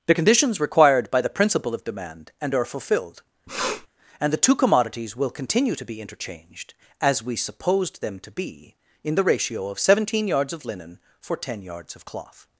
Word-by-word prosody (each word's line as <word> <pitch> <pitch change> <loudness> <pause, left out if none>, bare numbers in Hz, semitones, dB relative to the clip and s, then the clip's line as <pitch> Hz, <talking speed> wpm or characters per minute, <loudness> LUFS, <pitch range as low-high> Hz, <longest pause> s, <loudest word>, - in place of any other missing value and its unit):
The 165 - +7
conditions 220 - +5
required 150 -3 +5
by 130 - +3
the - - -2
principle 200 - +1
of - - -6
demand 80 -4 -10
and 140 -2 -3
are 125 -2 +1
fulfilled, 120 - -4 1.0
and 150 +1 0
the 155 - +2
two 270 - +8
commodities 120 - +1
will 135 0 -2
continue 230 - -1
to 130 -3 -9
be 115 -2 -10
interchanged, 85 -5 -12 0.3
as 140 -4 +2
we 120 0 -6
supposed 185 - -2
them 95 -2 -7
to - - -16
be, - - -10 0.3
in 155 0 -3
the 195 - +2
ratio 110 - 0
of 100 - -7
seventeen 215 +1 +3
yards 140 -5 0
of 165 -3 -10
linen 85 -3 -10 0.2
for - - -5
ten 120 -6 -8
yards 85 -3 -12
of - - -22
cloth. - - -13
135 Hz, 185 wpm, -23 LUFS, 110-185 Hz, 1.0 s, two